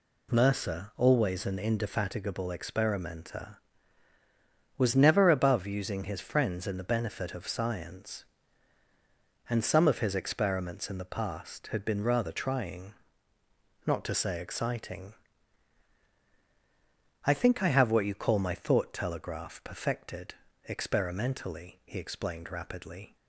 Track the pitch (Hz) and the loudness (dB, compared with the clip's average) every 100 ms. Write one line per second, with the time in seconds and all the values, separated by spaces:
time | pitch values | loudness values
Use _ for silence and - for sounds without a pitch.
0 | _ _ _ 120 131 - - 82 101 - | _ _ _ 6 6 4 -4 -6 -8 2
1 | 127 127 101 92 107 95 107 107 104 - | 6 6 4 0 -2 -2 0 0 0 -2
2 | 98 110 98 95 90 87 - - 110 101 | -2 -4 -4 -4 -4 -6 -4 0 0 0
3 | 85 82 82 - - 104 _ _ _ _ | -4 -8 -10 -10 -10 -16 _ _ _ _
4 | _ _ _ _ _ _ _ - 127 127 | _ _ _ _ _ _ _ 0 2 8
5 | 147 170 190 143 135 117 92 101 98 98 | 6 8 6 6 4 4 0 -4 -2 -4
6 | 95 101 - 151 120 87 98 92 90 117 | -4 -6 -2 0 0 -2 -4 -6 -2 -2
7 | 113 - 90 87 - - 117 101 80 92 | -2 -6 -8 -6 -8 -4 -2 -4 -8 -12
8 | - - _ _ _ _ _ _ _ _ | -14 -16 _ _ _ _ _ _ _ _
9 | _ _ _ _ - 117 - 156 170 - | _ _ _ _ -2 0 4 4 4 4
10 | 107 95 - - 101 92 90 90 - 95 | 0 0 -4 -2 0 0 -4 -8 -8 -6
11 | 90 - 104 82 - - - 110 101 101 | -6 -4 -4 -6 -10 -16 -6 -4 -2 0
12 | 110 123 90 - - 131 90 87 95 - | 2 0 0 -4 -2 -2 -4 -8 -12 -16
13 | _ _ _ _ _ _ _ _ - 120 | _ _ _ _ _ _ _ _ -2 -2
14 | - 101 104 87 90 - 117 117 - 90 | -2 -2 -2 -4 -6 -4 -2 -2 -6 -10
15 | 95 - _ _ _ _ _ _ _ _ | -12 -18 _ _ _ _ _ _ _ _
16 | _ _ _ _ _ _ _ _ _ _ | _ _ _ _ _ _ _ _ _ _
17 | _ _ - 143 247 240 190 135 117 113 | _ _ 0 4 4 4 2 4 6 4
18 | 101 98 - 107 92 85 - 127 - - | 2 -2 2 2 2 -4 2 2 2 -6
19 | 95 82 - 80 87 - - 87 - 131 | -4 -4 -6 -8 -8 -12 -14 -6 -6 -6
20 | - 87 90 - _ _ - 104 - 107 | -8 -12 -12 -18 _ _ -10 -8 -2 0
21 | 90 90 123 131 98 80 90 - _ 120 | 0 -2 -2 -4 -6 -10 -12 -20 _ -8
22 | 107 - 98 82 85 87 85 90 85 90 | -8 -6 -6 -4 -8 -8 -8 -12 -10 -14
23 | 104 _ | -14 _